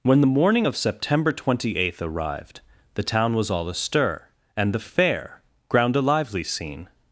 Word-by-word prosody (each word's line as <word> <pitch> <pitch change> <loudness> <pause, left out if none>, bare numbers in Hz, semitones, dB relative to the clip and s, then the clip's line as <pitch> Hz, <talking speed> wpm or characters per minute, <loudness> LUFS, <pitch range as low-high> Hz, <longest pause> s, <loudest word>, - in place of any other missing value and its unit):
When 130 +2 +6
the 135 -2 +5
morning 205 +10 +4
of - - -1
September 155 +2 +1
twenty 125 -3 -2
eighth 90 -5 -1
arrived, 80 -1 -7 0.3
the - - -3
town 115 +1 +1
was 110 -2 -1
all 85 -2 -2
astir, 90 0 -1 0.3
and 100 -1 +1
the 115 - -2
Fair 175 - -1 0.3
ground 120 +2 +3
a 140 - +3
lively 135 - 0
scene. 75 -4 -6
115 Hz, 170 wpm, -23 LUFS, 90-140 Hz, 0.3 s, When